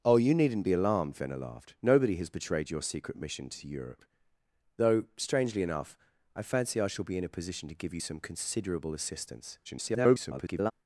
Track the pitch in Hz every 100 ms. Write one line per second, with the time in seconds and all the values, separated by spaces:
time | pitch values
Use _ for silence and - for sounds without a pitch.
0 | 120 120 123 165 147 110 92 90 101 104
1 | 73 67 67 67 64 60 - _ 113 139
2 | 123 85 85 82 - 80 76 78 - 78
3 | - - 73 - 65 - 71 69 64 62
4 | _ _ _ _ _ _ _ - 113 110
5 | - - - 135 123 104 85 78 67 -
6 | _ _ _ 101 110 127 123 113 98 -
7 | 95 92 90 - 87 87 76 80 85 82
8 | - 78 - 85 - 117 95 85 80 78
9 | - 78 - 58 - - - 64 - 113
10 | 127 127 - 69 87 87 104 _